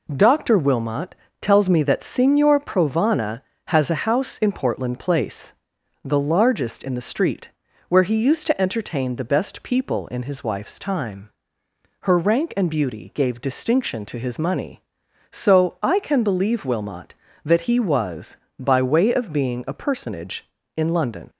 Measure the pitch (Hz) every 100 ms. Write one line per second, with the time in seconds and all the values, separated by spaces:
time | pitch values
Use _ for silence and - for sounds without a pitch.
0 | - 139 208 285 - 208 139 123 113 117
1 | - - _ _ - 202 185 170 143 -
2 | - - 262 285 294 285 285 196 151 147
3 | 214 170 107 113 _ _ - 160 147 151
4 | - 247 262 - 208 - 127 - 127 123
5 | - 165 104 - - _ _ _ _ _
6 | 131 143 143 170 240 202 117 - - 123
7 | - - 180 - - _ _ _ _ 180
8 | 180 220 240 320 - - 190 233 - 147
9 | 131 123 120 143 196 - - 254 - 110
10 | 87 123 123 139 120 101 104 - - 185
11 | 117 98 104 _ _ _ _ _ _ _
12 | - 180 175 233 330 - 175 151 139 -
13 | 101 - 127 120 139 - - 254 - 113
14 | 104 120 127 120 165 170 78 - _ _
15 | _ _ _ - - 190 185 - 220 392
16 | - 277 208 185 202 233 131 117 101 90
17 | - - _ _ 143 170 - 240 208 135
18 | 98 82 - - _ - 131 131 127 156
19 | 214 254 214 147 135 120 123 - - 262
20 | - 82 92 - _ _ _ - 160 170
21 | 131 98 60